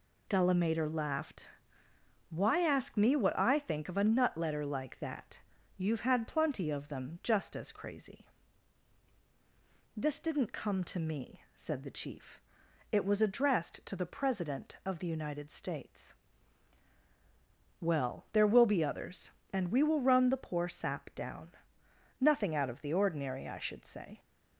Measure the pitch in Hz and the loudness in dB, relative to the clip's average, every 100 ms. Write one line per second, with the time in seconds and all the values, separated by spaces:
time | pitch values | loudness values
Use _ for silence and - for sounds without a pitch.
0 | _ _ _ 190 180 180 170 160 156 160 | _ _ _ 4 4 4 4 2 0 0
1 | 151 139 151 - - - _ _ _ _ | -2 -2 -6 -14 -18 -20 _ _ _ _
2 | _ _ _ 160 202 320 339 269 - - | _ _ _ 0 2 4 2 2 0 2
3 | 214 285 196 - 202 294 - 156 151 175 | 4 4 2 4 2 2 0 -4 -2 2
4 | 214 226 254 160 165 151 147 139 131 - | 2 4 2 0 -2 -2 -2 -4 -6 -8
5 | 135 - - - - - _ - 185 226 | -8 -8 -12 -18 -18 -20 _ -4 -2 0
6 | 240 247 226 320 311 262 156 143 143 135 | 2 0 0 0 0 0 -2 -2 -4 -6
7 | 131 170 - 196 - 127 135 - - 80 | -6 -6 0 0 0 -8 -8 -10 -12 -10
8 | - - - _ _ _ _ _ _ _ | -14 -16 -20 _ _ _ _ _ _ _
9 | _ _ _ _ _ _ _ _ _ - | _ _ _ _ _ _ _ _ _ 0
10 | 269 - 320 294 240 - 214 190 175 170 | 0 0 -2 0 0 -2 -2 0 -2 -2
11 | 160 151 120 - - - - 131 135 - | -2 -4 -8 -14 -20 -10 -4 -4 -4 -6
12 | 139 82 - - _ _ _ _ - 208 | -8 -10 -14 -20 _ _ _ _ -2 0
13 | 175 196 214 - 277 196 - - - 170 | 2 2 2 2 2 2 0 -10 -8 -4
14 | 170 - 269 240 151 135 - - - 175 | -4 0 0 0 -2 -4 -6 -8 -6 -4
15 | 175 160 151 147 147 - - 156 - - | -2 -2 -4 -6 -6 -6 -4 -6 -8 -12
16 | - - _ _ _ _ _ _ _ _ | -12 -14 _ _ _ _ _ _ _ _
17 | _ _ _ _ _ _ _ _ 165 160 | _ _ _ _ _ _ _ _ 2 2
18 | 123 - - 214 214 240 226 196 147 98 | 2 -4 -2 2 6 6 6 4 0 -2
19 | 92 - - _ _ 190 180 240 302 311 | -6 -6 -8 _ _ -2 0 2 2 2
20 | 254 254 254 262 - 175 175 - 151 139 | 4 4 4 0 -2 -2 -2 -4 -4 -6
21 | - - 127 120 165 - _ _ _ _ | -10 -10 -8 -8 -14 -20 _ _ _ _
22 | _ _ 269 294 185 151 131 127 143 170 | _ _ 2 4 0 0 -2 -4 -2 2
23 | 202 156 135 131 143 107 - - - - | 2 0 -4 -6 -6 -8 -8 -8 -10 -10
24 | - 214 _ _ _ | -12 -16 _ _ _